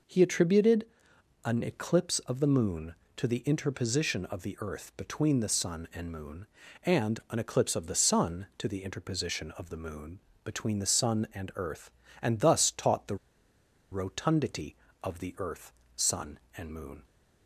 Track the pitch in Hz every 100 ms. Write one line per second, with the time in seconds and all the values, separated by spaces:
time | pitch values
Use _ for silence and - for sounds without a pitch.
0 | _ 185 175 - 170 202 214 226 - _
1 | _ _ _ _ 117 117 - - - 175
2 | 175 - - 127 147 135 107 82 80 -
3 | _ - 117 120 147 147 147 131 117 131
4 | 165 101 87 90 104 92 104 85 - -
5 | 98 - 151 135 104 - 95 82 82 90
6 | 85 80 73 80 101 _ - - - 175
7 | 107 110 _ 117 107 - 107 104 85 92
8 | - 220 85 87 98 - 117 98 95 104
9 | - 92 87 - 78 - 87 82 80 76
10 | 76 92 _ _ - - 117 104 98 -
11 | 120 110 110 98 95 - 85 67 - _
12 | - - 127 113 160 143 - - 127 113
13 | - 101 _ _ _ _ _ _ _ 95
14 | 92 - - 160 127 - 73 - _ _
15 | 95 87 90 - 90 76 - _ _ -
16 | - 113 76 73 _ - 80 80 69 69
17 | - _ _ _